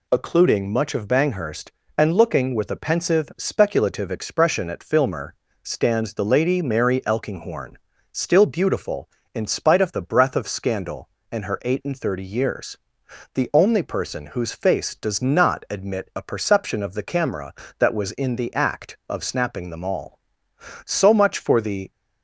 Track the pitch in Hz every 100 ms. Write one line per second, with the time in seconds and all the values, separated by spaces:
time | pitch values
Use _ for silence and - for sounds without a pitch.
0 | _ 123 - 170 175 101 98 110 147 127
1 | 104 127 147 95 80 - - _ _ -
2 | 156 180 226 143 127 117 101 98 - 165
3 | - 160 151 - - - 208 139 104 -
4 | 92 90 - - 165 - 87 82 - 156
5 | 127 76 73 _ _ _ - - 123 113
6 | 110 - 104 135 165 180 151 110 123 131
7 | - 110 - 92 87 78 64 - _ _
8 | _ - - 175 190 143 190 120 - 71
9 | - _ _ 117 107 - 156 180 185 98
10 | 85 117 131 - - - 127 110 82 69
11 | - _ _ 113 95 101 123 127 143 131
12 | 107 95 95 107 131 - - - _ _
13 | _ - - - 123 147 208 220 135 104
14 | 90 80 73 123 113 - 185 120 - -
15 | 107 101 127 151 151 76 - 101 98 95
16 | - - - 101 - 202 - 110 98 101
17 | 101 175 156 80 71 - - _ 120 107
18 | 98 - 131 120 120 120 131 - - -
19 | - 101 - 127 123 98 87 82 92 90
20 | 71 _ _ _ _ _ - - - -
21 | 196 220 202 - - 120 104 98 95 _
22 | _ _